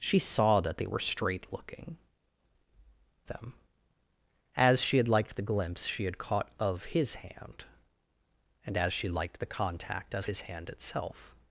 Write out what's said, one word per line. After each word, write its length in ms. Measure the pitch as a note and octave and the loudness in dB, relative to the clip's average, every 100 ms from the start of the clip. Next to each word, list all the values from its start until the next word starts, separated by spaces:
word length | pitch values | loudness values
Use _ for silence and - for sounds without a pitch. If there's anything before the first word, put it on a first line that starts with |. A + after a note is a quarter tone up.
She 160 | - F#3+ | 4 6
saw 440 | - - A2 G#2 | 6 6 8 6
that 160 | E2 - | 4 -4
they 100 | G2 | -4
were 120 | - | -2
straight 460 | - - F#2+ F#2 - | -2 0 -2 -2 -8
looking, 460 | - - - - E3 _ _ _ _ _ _ _ _ - _ _ _ - | -12 -12 -14 -14 -14 _ _ _ _ _ _ _ _ -20 _ _ _ -14
them, 280 | - B2+ - _ _ _ _ _ _ _ _ _ - | -12 -12 -18 _ _ _ _ _ _ _ _ _ 4
as 240 | B2+ B2+ | 4 6
she 180 | - C3+ | 4 2
had 100 | A#2 | 4
liked 260 | A2 G#2+ | 2 2
the 80 | - | -6
glimpse 460 | G#2 G#2 F2+ A2+ - | -2 0 0 -4 -6
she 160 | - | -4
had 160 | F#2+ F#2+ | -4 -4
caught 320 | - G#2 - - | -2 -2 -2 -2
of 260 | G#2 F#2 - | -2 -2 -2
his 300 | E3 C3+ - | 0 0 -2
hand, 480 | - - - - - _ _ _ _ _ _ _ _ _ | -8 -16 -16 -16 -20 _ _ _ _ _ _ _ _ _
and 140 | - F#2 | -6 -2
as 160 | F2 | 0
she 140 | - F#2 | -2 -2
liked 320 | E2+ E2+ - | -4 -4 -6
the 60 | - | -8
contact 680 | - F#2+ F2 - F#2+ - | -4 -4 -4 -8 -8 -6
of 120 | G2+ | -6
his 180 | G2 G2+ | -4 -4
hand 260 | - E2+ F2 | -6 -10 -10
itself. 680 | - - - E2+ - - - _ | -4 -4 -2 -6 -12 -20 -20 _